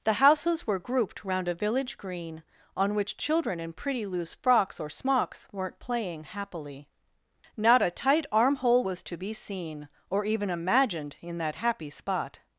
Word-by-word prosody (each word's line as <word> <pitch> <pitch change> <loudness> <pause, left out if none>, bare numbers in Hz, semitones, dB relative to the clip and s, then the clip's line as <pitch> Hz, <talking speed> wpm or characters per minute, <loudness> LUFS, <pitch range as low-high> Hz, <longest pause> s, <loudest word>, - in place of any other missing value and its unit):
The 220 - +3
houses 305 +7 +5
were 205 -4 0
grouped 245 +1 -2
round 185 -2 -1
a 175 - +1
village 225 +9 -1
green, 170 -4 -8 0.3
on 200 +2 +1
which 205 -1 -1
children 310 - +1
in 165 0 -6
pretty 250 - -3
loose 180 -4 -4
frocks 240 -9 +3
or 155 -2 -5
smocks 265 - -1
weren't 190 -2 -5
playing 205 -10 -3
happily. 155 -8 -8 0.7
Not 235 +3 +6
a 175 - +3
tight 280 - +2
armhole 250 +2 +4
was 185 -5 -4
to 170 - -7
be 195 +5 -5
seen, 165 -9 -7 0.2
or 200 +2 +1
even 210 -1 0
imagined 175 - +1
in 170 0 -7
that 155 -2 -2
happy 230 -9 -1
spot. - - -4
200 Hz, 165 wpm, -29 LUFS, 170-245 Hz, 0.7 s, Not